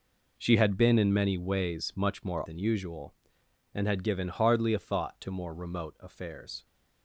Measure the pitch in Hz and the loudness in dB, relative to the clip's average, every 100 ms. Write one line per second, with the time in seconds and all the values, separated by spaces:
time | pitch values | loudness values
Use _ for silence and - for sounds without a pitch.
0 | _ _ _ _ - 110 107 98 117 117 | _ _ _ _ 2 4 4 4 6 6
1 | 101 101 101 92 90 95 92 82 - - | 6 4 2 0 0 -2 -2 -4 -8 -2
2 | 98 - 95 87 - 82 104 107 92 80 | -2 -2 -6 -4 -4 -2 -2 0 -4 -10
3 | 71 _ _ _ _ _ _ 101 101 98 | -14 _ _ _ _ _ _ -2 0 0
4 | 101 92 90 - 113 117 113 107 - 95 | 0 -2 -4 0 2 4 2 -2 -2 -4
5 | 80 _ - 95 87 82 87 87 80 _ | -4 _ -8 -6 -8 -8 -6 -6 -8 _
6 | 92 - 87 73 - - _ _ _ _ | -20 -12 -10 -10 -14 -16 _ _ _ _